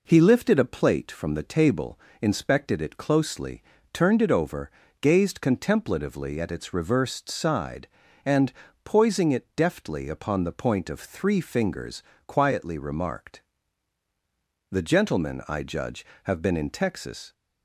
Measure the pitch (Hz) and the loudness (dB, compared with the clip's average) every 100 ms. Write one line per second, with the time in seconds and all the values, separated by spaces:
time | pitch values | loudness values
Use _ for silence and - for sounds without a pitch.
0 | - 165 175 240 - 165 123 - 151 78 | 6 8 8 6 6 4 2 2 2 2
1 | - - 80 73 76 160 156 80 62 - | -2 -8 -4 -4 -2 2 2 2 -6 -12
2 | - _ 107 98 - 139 - 90 78 - | -20 _ -2 0 0 0 0 -4 -4 -8
3 | - 156 156 - 67 62 _ _ _ - | 0 0 0 -6 -10 -12 _ _ _ 0
4 | 175 220 214 104 76 71 71 _ _ _ | 2 4 4 2 0 -6 -10 _ _ _
5 | 139 175 196 - 139 127 - 214 151 82 | 4 4 2 -2 -2 0 0 -2 0 -4
6 | 71 71 69 76 85 85 - 90 82 127 | -4 -8 -6 -6 -6 -8 -6 -6 0 0
7 | 127 - - - 165 131 67 64 65 _ | 0 -6 -10 -4 -2 -2 -4 -10 -18 _
8 | _ _ 139 139 135 - - _ - 208 | _ _ 0 2 2 -2 -20 _ 0 2
9 | 226 196 165 123 _ - 175 - - 76 | 4 2 0 0 _ -2 -2 -2 -8 -8
10 | 67 78 - 98 85 - 127 101 80 71 | -6 -8 -2 -2 -2 -2 -2 -2 -4 -10
11 | - - 190 202 - 123 104 67 60 - | -12 -4 0 0 0 -2 -2 -2 -10 -14
12 | _ _ - - 139 120 82 78 71 76 | _ _ -4 0 0 0 -4 -8 -6 -4
13 | 87 58 - - _ _ _ _ _ _ | -4 -6 -14 -20 _ _ _ _ _ _
14 | _ _ _ _ _ _ _ 95 80 175 | _ _ _ _ _ _ _ -4 2 2
15 | 208 104 73 65 - 76 67 76 62 62 | 2 0 -2 -6 -6 -6 -4 -6 -6 -10
16 | - - - 87 90 85 73 - 190 - | -20 -10 -4 -2 0 0 -2 -4 -4 -4
17 | - 55 - _ _ _ | -14 -14 -18 _ _ _